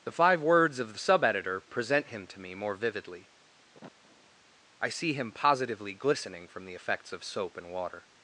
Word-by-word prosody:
The - - -8
five 175 0 +6
words 165 -3 +5
of 110 -4 -5
the 100 - -11
sub 190 -1 +5
editor 95 -1 +1
present 140 +5 0
him 110 -5 -11
to 95 - -17
me 90 -1 -12
more 105 +1 -4
vividly. 115 +4 -6 1.5
I - - 0
see 165 -2 -2
him 130 -7 -5
positively 120 -8 +1
glistening 95 - -2
from 95 - -15
the 90 -1 -13
effects - - -5
of - - -10
soap - - -6
and 85 - -13
water. 90 -1 -8
115 Hz, 180 wpm, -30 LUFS, 95-145 Hz, 1.5 s, five